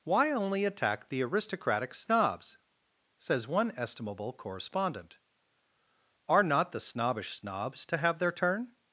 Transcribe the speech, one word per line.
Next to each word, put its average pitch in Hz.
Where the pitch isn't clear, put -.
'Why 247
only 196
attack 113
the 131
aristocratic 123
Snobs?' 175
says 135
one 196
'estimable 110
correspondent: 101
'are 185
not 160
the 113
snobbish 117
Snobs 101
to 170
have 160
their 175
turn?' 196